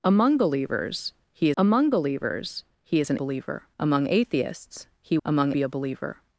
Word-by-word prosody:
Among 215 Hz, +10 st, +5 dB
believers 140 Hz, -, -1 dB, 0.2 s
he 160 Hz, -2 st, +2 dB
among 225 Hz, +10 st, +5 dB
believers 140 Hz, -, -2 dB, 0.2 s
he 160 Hz, -2 st, +1 dB
is 145 Hz, -, -3 dB
an -, -, +1 dB
believer; 135 Hz, -1 st, -5 dB
among 140 Hz, -2 st, +2 dB
atheists 230 Hz, +7 st, -1 dB
he 165 Hz, -, 0 dB
among 140 Hz, -2 st, +2 dB
be 140 Hz, 0 st, 0 dB
a 135 Hz, -, 0 dB
believer. 135 Hz, 0 st, -6 dB
150 Hz, 150 wpm, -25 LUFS, 140-195 Hz, 0.2 s, Among